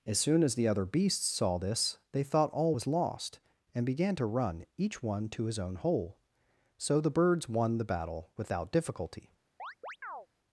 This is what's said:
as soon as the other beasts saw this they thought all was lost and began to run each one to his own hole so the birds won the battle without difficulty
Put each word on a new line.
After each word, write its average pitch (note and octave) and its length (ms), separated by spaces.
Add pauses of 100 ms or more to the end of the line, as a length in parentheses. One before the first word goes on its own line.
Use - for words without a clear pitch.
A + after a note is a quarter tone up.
as G#2+ 120
soon D#3+ 260
as C3 120
the A#2 120
other G2+ 180
beasts F3 400
saw F2+ 340
this F#2+ 400 (120)
they C#3 120
thought D3+ 280
all D#3+ 220
was D#3 180
lost - 540 (340)
and A#2+ 120
began E3+ 300
to B2+ 100
run G#2 380 (120)
each G#3 260
one G#2+ 280
to A2+ 140
his A2 140
own F#2 180
hole B2+ 420 (580)
so D3 240
the D3+ 100
birds E3+ 380
won A2+ 300
the G#2 120
battle E2 460
without F2+ 360
difficulty - 580 (1200)